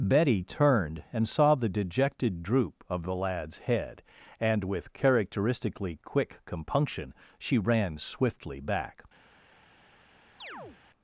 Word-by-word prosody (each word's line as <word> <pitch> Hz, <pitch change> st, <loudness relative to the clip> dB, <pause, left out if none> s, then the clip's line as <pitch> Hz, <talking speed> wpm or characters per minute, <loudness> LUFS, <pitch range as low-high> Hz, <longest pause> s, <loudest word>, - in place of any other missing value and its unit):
Betty 115 Hz, -, +5 dB
turned 95 Hz, -, +2 dB
and 110 Hz, -2 st, +1 dB
saw 150 Hz, +2 st, +6 dB
the 120 Hz, -6 st, 0 dB
dejected 105 Hz, +1 st, 0 dB
droop 105 Hz, -, 0 dB
of 90 Hz, -2 st, -3 dB
the 95 Hz, +1 st, -3 dB
lad's 90 Hz, -4 st, -4 dB
head -, -, -2 dB, 0.4 s
and, 110 Hz, -3 st, +2 dB
with 95 Hz, +1 st, -5 dB
characteristically 110 Hz, -, +1 dB
quick -, -, -2 dB
compunction, 135 Hz, -, -2 dB, 0.2 s
she -, -, +1 dB
ran 105 Hz, -9 st, +1 dB
swiftly 70 Hz, -2 st, -3 dB
back. -, -, -4 dB
105 Hz, 110 wpm, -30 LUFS, 90-125 Hz, 0.4 s, saw